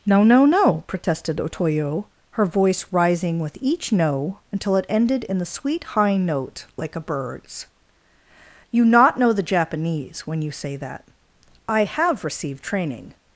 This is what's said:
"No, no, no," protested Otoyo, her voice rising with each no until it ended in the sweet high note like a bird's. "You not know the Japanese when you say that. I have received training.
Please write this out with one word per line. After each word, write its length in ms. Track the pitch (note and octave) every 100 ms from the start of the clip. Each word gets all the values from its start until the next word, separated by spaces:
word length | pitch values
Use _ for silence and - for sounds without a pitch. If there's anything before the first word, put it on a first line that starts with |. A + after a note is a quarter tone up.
"No, 180 | - G3
no, 220 | G#3+ B3+
no," 380 | C#4+ F4+ E4+ D#3+ -
protested 500 | F#3 - D#3 - D#3
Otoyo, 680 | D#3+ - E3+ D3+ D3 D#3 - _ _
her 140 | -
voice 420 | G3 G3 F#3+ F#3 -
rising 480 | F3+ F3 F3 F3 E3
with 180 | D#3+ -
each 300 | C4 F4 -
no 480 | G3 D#3+ C3+ D3+ G3 _
until 240 | G3 G#3
it 100 | F#3+ F#3
ended 340 | G#3+ A#3 C4+
in 140 | - F#3+
the 60 |
sweet 380 | F3 - C#4 E4
high 340 | - A3 G#3 G3
note 480 | F3+ C#3+ C3 - - -
like 180 | E3
a 40 | E3
bird's. 680 | D#3 C#3+ B2+ C3 - - - _ _ _ _ _ _ _ - - _
"You 120 | A#3
not 360 | A3+ A#3+ C4 -
know 140 | B3
the 100 | G3+
Japanese 800 | E3+ F3+ D#3+ D#3+ E3 D#3+ - -
when 200 | - D#3+
you 100 | D3+
say 240 | - C#3+ C#3
that. 280 | C3+ C3+ _ _ _ _ _ _ -
I 160 | A3
have 400 | G#3 - E4+ B3
received 400 | D#3 - D3 C3+
training. 500 | - G3 E3 A2+ - - _